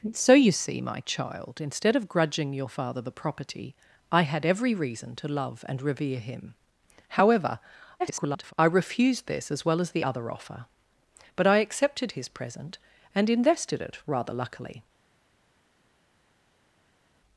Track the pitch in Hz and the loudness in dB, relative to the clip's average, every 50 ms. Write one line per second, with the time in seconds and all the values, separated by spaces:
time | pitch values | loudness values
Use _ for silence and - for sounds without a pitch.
0 | - 214 226 - - - 254 285 269 208 156 - - - 135 127 127 123 - - | -8 -8 -6 0 6 8 8 10 8 6 4 2 -4 -4 -6 -6 -6 -6 -8 -8
1 | - - - - 131 127 - 90 - - - - 156 143 - - - 214 226 277 | -6 -6 -6 -6 -6 -8 -8 -12 -14 -14 -10 -10 -8 -8 -8 0 2 2 2 2
2 | 214 - - 175 160 151 143 - 151 139 139 135 135 123 - - 131 123 123 127 | -2 0 0 0 0 0 0 -4 -4 -4 -4 -6 -8 -8 -8 -8 -6 -6 -6 -8
3 | 117 131 - - - 156 - - 143 - - - 104 127 - _ _ _ _ _ | -10 -10 -12 -6 -8 -6 -6 -6 -12 -12 -10 -12 -12 -14 -14 _ _ _ _ _
4 | _ _ - 170 175 135 156 156 139 160 185 202 247 254 226 185 156 127 117 110 | _ _ 4 4 4 4 -2 -2 2 0 0 2 2 -2 0 0 -2 -4 -4 -8
5 | - 123 120 - - 147 147 143 135 127 117 113 - - 135 127 135 147 135 - | -12 -14 -12 -10 -8 -6 -4 -4 -6 -6 -8 -12 -10 -8 -8 -4 -4 -4 -4 -2
6 | 151 139 131 123 104 110 123 - - - - _ _ _ _ _ _ _ _ - | -4 -4 -4 -6 -8 -10 -12 -12 -14 -16 -20 _ _ _ _ _ _ _ _ -20
7 | _ _ - - 190 214 233 214 151 127 120 - _ - - - - - - _ | _ _ 2 4 6 6 6 4 2 -2 -4 -6 _ -20 -20 -20 -20 -20 -6 _
8 | 359 - - - - 143 143 - - - - - 160 165 165 190 165 - - - | -6 -4 -2 -4 -2 -2 -2 -4 -8 -6 2 4 4 6 6 4 0 2 0 2
9 | 247 262 254 - - - - - - - 151 135 - 165 160 170 180 165 - 170 | 4 4 2 0 -4 -6 -6 -6 -4 -6 -6 -2 0 0 0 0 0 -2 -2 -2
10 | - 135 127 131 117 - - - - - - - 123 _ _ _ _ _ _ _ | -2 0 -2 -4 -6 -8 -10 -10 -14 -14 -14 -14 -14 _ _ _ _ _ _ _
11 | _ _ _ - - - _ - - 196 202 214 214 202 - - 285 285 - - | _ _ _ -20 -20 -12 _ 4 6 6 6 6 4 2 0 0 0 0 2 -2
12 | 262 208 - 135 127 - _ - 123 120 - - 135 165 - - _ _ _ _ | -6 -6 -6 -8 -10 -10 _ -10 -10 -10 -10 -12 -12 -12 -14 -16 _ _ _ _
13 | _ _ _ 196 208 214 233 233 240 294 339 - - - - - - - - - | _ _ _ 2 4 4 4 4 6 4 4 4 0 -4 -4 -4 -4 -10 -10 -12
14 | _ 151 147 120 117 - - 123 123 - - - 123 - - 117 _ _ _ _ | _ -4 -2 -2 -2 -4 -4 -4 -6 -6 -8 -14 -14 -14 -14 -18 _ _ _ _
15 | _ _ _ _ _ _ _ _ _ _ _ _ _ _ _ _ _ _ _ _ | _ _ _ _ _ _ _ _ _ _ _ _ _ _ _ _ _ _ _ _
16 | _ _ _ _ _ _ _ _ _ _ _ _ _ _ _ _ _ _ _ _ | _ _ _ _ _ _ _ _ _ _ _ _ _ _ _ _ _ _ _ _
17 | _ _ _ _ _ _ _ | _ _ _ _ _ _ _